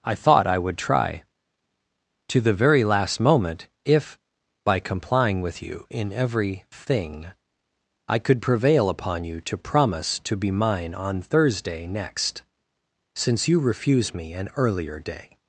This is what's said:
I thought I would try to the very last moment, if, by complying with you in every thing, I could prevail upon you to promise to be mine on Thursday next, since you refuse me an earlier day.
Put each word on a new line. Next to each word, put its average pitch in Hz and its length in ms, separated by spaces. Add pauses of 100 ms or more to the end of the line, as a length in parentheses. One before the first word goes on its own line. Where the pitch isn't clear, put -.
I 110 120
thought - 320
I 92 100
would 90 200
try 90 460 (1040)
to 131 100
the 113 140
very 127 300
last 101 360
moment, 107 480 (160)
if, 151 340 (460)
by 95 160
complying 98 640
with 87 200
you 85 280
in 104 240
every 110 560
thing, 80 580 (800)
I 113 100
could 123 220
prevail 123 480
upon 87 360
you 82 180
to - 160
promise 98 600
to - 160
be 95 160
mine 95 420
on 95 280
Thursday 92 680
next, - 560 (720)
since - 320
you 170 120
refuse 127 540
me 82 200
an 95 220
earlier 90 440
day. 78 380 (100)